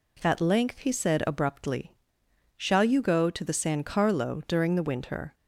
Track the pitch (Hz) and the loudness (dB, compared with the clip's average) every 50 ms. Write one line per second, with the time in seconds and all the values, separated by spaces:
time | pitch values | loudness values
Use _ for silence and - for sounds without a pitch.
0 | _ _ _ - - 175 - - 170 170 196 226 247 247 - - - 269 247 - | _ _ _ -2 0 0 0 2 2 2 2 2 2 -2 -6 -4 -4 -4 -4 0
1 | - 185 156 151 - - 147 - 151 139 - - - 143 131 127 - - _ _ | 0 0 0 2 0 -2 -2 -2 -2 -2 -2 -6 -6 -6 -6 -6 -6 -12 _ _
2 | _ _ _ _ _ _ _ _ _ _ _ _ - - 196 190 214 233 262 277 | _ _ _ _ _ _ _ _ _ _ _ _ -2 2 4 4 4 4 2 2
3 | - 190 170 165 165 170 170 - 160 - 151 - - 160 156 147 143 - - 208 | 2 2 2 4 2 2 0 -4 -6 -4 -4 -2 -2 -2 -2 -2 -4 -2 0 2
4 | 202 214 202 151 120 123 127 151 - - 175 165 165 165 180 180 160 151 131 123 | 2 2 2 0 -2 -2 -4 -8 -4 -2 0 0 2 2 0 0 0 -2 -4 -4
5 | - - - - - 147 _ _ _ | -6 -8 -8 -8 -8 -12 _ _ _